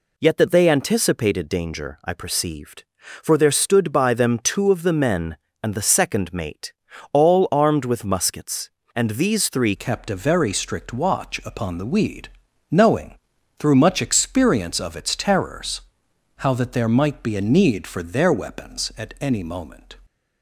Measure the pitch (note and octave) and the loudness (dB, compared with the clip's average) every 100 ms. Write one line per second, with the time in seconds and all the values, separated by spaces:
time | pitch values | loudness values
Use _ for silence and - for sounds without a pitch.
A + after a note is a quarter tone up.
0 | _ _ D#3+ - D#3 F3 F3 C#3+ - A3+ | _ _ 0 4 4 4 4 2 0 0
1 | - D3+ G#2+ F#2+ D2+ F2+ E2 D#2 C#2+ C#2+ | 0 0 0 -2 -4 -4 -4 -8 -10 -10
2 | - F2 F2 - F2+ D2+ D2 - _ _ | -12 -10 -8 -6 -6 -10 -16 -20 _ _
3 | - - - D#3 D3+ C3+ - G3 E3 C#3+ | -20 -10 2 4 4 2 4 2 4 0
4 | B2+ A#2+ A#2+ A#2 - - G3 F#3 F3 D#3 | 2 2 2 2 -2 0 0 2 0 0
5 | C3 F2+ E2 D2+ _ _ A2 G2+ - - | 0 0 -4 -10 _ _ -8 -4 0 0
6 | F3 G#2 E2+ F2 D#2 - - _ _ - | 0 -2 -4 -6 -8 -10 -20 _ _ -20
7 | - C#3+ D#3+ F#3 F#3 C#3+ D3+ D3+ B2 A#2+ | -2 4 6 4 2 2 2 0 -2 -4
8 | G2+ F#2 - - - - - _ _ - | -2 -2 -2 -6 -12 -12 -12 _ _ -4
9 | A2+ G#2+ G3 A3 - C#3 A2+ F#2+ - A2 | -2 -2 -2 0 -2 0 0 0 -4 -6
10 | - F#2+ C3+ F3 A#2 F#2+ - F#2 - A#2 | -6 -4 0 0 0 -2 -6 -8 -8 -4
11 | F3+ - - - - - F#2+ E2+ G2+ G#3 | -2 -2 -6 -12 -12 -8 -6 -6 -2 -2
12 | B2+ - - _ _ _ _ E3 A3 G#2+ | -2 -6 -20 _ _ _ _ 4 4 2
13 | D#2 - _ _ _ _ D3+ C3 E3+ - | -6 -20 _ _ _ _ 4 6 6 2
14 | A#2+ - - C4 B3+ B2+ E2+ - F2+ D#2+ | -2 0 0 2 2 2 -2 -6 -8 -8
15 | - - - F#3+ D#2+ - - - _ _ | -8 -4 0 0 0 -10 -10 -10 _ _
16 | _ _ _ _ C#3 B2 B2 - A2+ A#2+ | _ _ _ _ -2 0 -2 -2 2 2
17 | D3+ C#3+ A#2 G#2 G2+ D#3+ F#3 G2 - G2 | 2 -2 -6 -4 2 4 4 0 -6 -10
18 | E2+ A2+ F3+ C3 C#2+ - - - - - | -6 0 2 0 -4 -12 -16 -10 -10 -10
19 | G#2+ - C#3+ A2+ D#2+ F2+ D2+ - _ - | -14 -8 -4 -4 -6 -10 -12 -20 _ -20
20 | _ _ _ _ | _ _ _ _